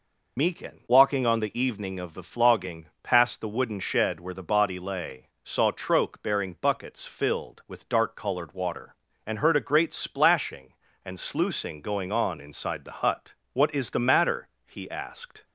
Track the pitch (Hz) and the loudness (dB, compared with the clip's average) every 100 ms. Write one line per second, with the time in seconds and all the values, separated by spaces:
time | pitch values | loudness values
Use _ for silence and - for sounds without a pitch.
0 | _ _ _ - 170 180 80 - - 127 | _ _ _ -2 0 -2 -12 -14 4 6
1 | 135 - 120 113 107 120 131 101 98 92 | 6 4 2 2 0 -2 -2 -2 -6 -6
2 | 87 92 90 120 120 110 90 82 78 _ | -6 -10 -12 2 4 4 0 -10 -16 _
3 | - 123 120 - 107 110 127 101 - 123 | 2 4 4 -2 -4 -2 -2 -2 -2 0
4 | 104 82 87 90 87 104 101 90 92 92 | 0 -2 -8 -8 0 2 2 0 -4 -4
5 | 76 65 _ _ - - 110 - - 165 | -6 -10 _ _ -6 2 2 0 0 2
6 | 110 - 110 104 95 87 143 135 85 - | 2 -4 -2 -2 -2 -2 -2 0 -8 -12
7 | - - 135 95 67 58 - 92 - 117 | -16 -2 0 0 -4 -16 -14 -14 -2 0
8 | 113 - 107 90 80 95 90 73 - _ | 0 -2 -4 -4 -6 -4 -2 -4 -12 _
9 | _ _ - 107 151 147 117 151 165 - | _ _ -8 0 2 2 2 0 0 -4
10 | - 135 156 170 - 69 65 _ _ _ | -8 2 4 4 -2 -10 -16 _ _ _
11 | 92 92 - 143 190 - 95 76 104 101 | -10 -6 -4 0 0 0 -6 -6 -4 -2
12 | 92 110 104 80 73 - 92 78 71 - | 0 0 0 -2 -10 -6 -6 -6 -8 0
13 | 123 - - - _ 123 143 147 123 131 | 0 0 -10 -20 _ 0 2 2 -2 0
14 | 123 151 160 67 - _ _ 104 92 78 | 4 4 4 -2 -8 _ _ -10 -8 -6
15 | 65 - - - _ | -8 -12 -16 -16 _